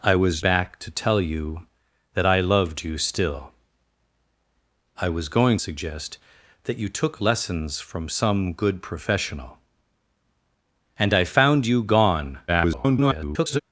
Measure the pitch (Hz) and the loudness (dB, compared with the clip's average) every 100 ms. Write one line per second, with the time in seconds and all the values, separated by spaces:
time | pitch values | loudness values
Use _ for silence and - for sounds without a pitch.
0 | 104 95 92 82 92 90 90 - - - | 4 4 2 2 2 2 0 -10 -12 -4
1 | 113 107 82 80 76 80 82 _ _ _ | 0 0 0 -4 -6 -10 -14 _ _ _
2 | _ - 90 92 92 101 90 80 82 78 | _ 0 2 2 4 2 2 -4 -8 -6
3 | - - 87 69 - _ _ _ _ _ | -4 -2 -2 -4 -14 _ _ _ _ _
4 | _ _ _ _ _ _ _ _ _ - | _ _ _ _ _ _ _ _ _ -4
5 | 92 85 78 117 123 107 - 73 82 76 | -4 -2 -2 2 2 2 -2 -8 -8 -10
6 | - - _ _ _ _ - 117 101 - | -14 -16 _ _ _ _ -8 -6 -6 -4
7 | 156 - 104 117 - 85 78 - - 87 | -4 0 0 0 -2 -4 -4 -8 -10 -8
8 | 80 - 110 101 92 82 104 92 - 80 | -8 -2 0 0 -2 -2 -2 -2 -10 -8
9 | - 101 - 73 60 - _ _ _ _ | -2 -2 -2 -10 -14 -18 _ _ _ _
10 | _ _ _ _ _ _ _ _ _ - | _ _ _ _ _ _ _ _ _ -2
11 | 104 95 90 - 139 147 117 120 104 107 | 2 4 4 4 4 4 2 0 4 4
12 | 104 82 69 67 - 85 85 76 135 127 | 6 2 -4 -10 -2 2 2 2 0 2
13 | 139 80 73 76 165 139 _ | 2 0 -4 -4 -2 -4 _